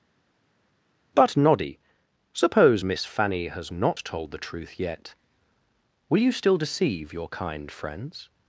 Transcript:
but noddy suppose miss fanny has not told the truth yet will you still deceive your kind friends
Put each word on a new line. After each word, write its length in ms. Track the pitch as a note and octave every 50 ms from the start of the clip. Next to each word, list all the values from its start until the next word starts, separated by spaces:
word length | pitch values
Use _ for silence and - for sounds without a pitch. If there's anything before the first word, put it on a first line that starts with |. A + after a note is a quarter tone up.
| _ _ _ _ _ _ _ _ _ _ _ _ _ _ _ _ _ _ _ _ _ _ _
but 200 | - C4 B3 -
noddy 420 | C#3+ C#3+ D#3 D3 G2 E2 C#2+ - _ _ _ _ _ _ _ _ _ _ _
suppose 520 | _ - - E4+ - A3 F#3 C#3 A#2 G2
miss 220 | F#2+ F#2+ F#2 - -
fanny 440 | - - - G#2+ G2 F#2+ F2 E2+ E2
has 220 | - F#2 E2 D#2+
not 280 | F2 E2+ G#2+ D#3+ -
told 340 | - - - - E2+ D#2+ C#2+
the 80 | D2
truth 400 | D2 - - - E2+ D#2+ - -
yet 380 | - F#2 E2+ D#2+ _ _ - - _ _ _ _ _ _ _ _ _ _ _ _ _ _ _ _ _ _
will 120 | _ C#3+ G#3
you 120 | A#3 B3+
still 260 | A#3+ - - G3 F#3+
deceive 560 | E3 D#3 C#3+ - - F#3+ C3+ G2 D#2+ D#2 D2 -
your 140 | E2+ E2+
kind 420 | - - - F#2+ E2 D#2 D2+ D2 D2
friends 600 | - - - D2+ D2+ F2 A#2 D#3 - - - _ _ _ _